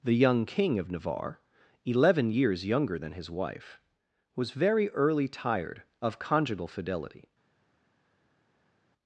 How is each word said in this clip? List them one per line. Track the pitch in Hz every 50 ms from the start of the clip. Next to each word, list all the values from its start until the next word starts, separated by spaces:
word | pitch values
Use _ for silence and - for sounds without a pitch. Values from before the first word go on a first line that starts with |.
| -
The | 123 120
young | 120 135 131 123 120 110
King | - - - 196 185 120 98
of | 85 90
Navarre, | 87 82 87 87 65 - - - - _ _ _ _ _ _ _ _ _ _
eleven | 123 117 123 139 180 190 156 120 110
years | 110 123 139 113 92 87 95
younger | 98 113 139 151 104 87
than | 78 78 78
his | 82 90 80 80
wife, | 85 85 92 67 - - - - - - _ _ _ _ _ _ _ _ _ _ _
was | - 127 110
very | - 131 160 196 220 220 208 196
early | - - 139 156 160 147 139
tired | 131 - - - 123 113 95 82 - - - - _ _ _
of | - 113 - -
conjugal | - - 151 156 151 123 107 85 87 85
fidelity. | - - 87 90 92 85 69 - - 50 - _ _ _ _ _ _ _ _ _ _ _ _ _ _ _ _ _ _ _ _ _ _ _ _ _ _ _ _ _ _ _ _ _ _ _ _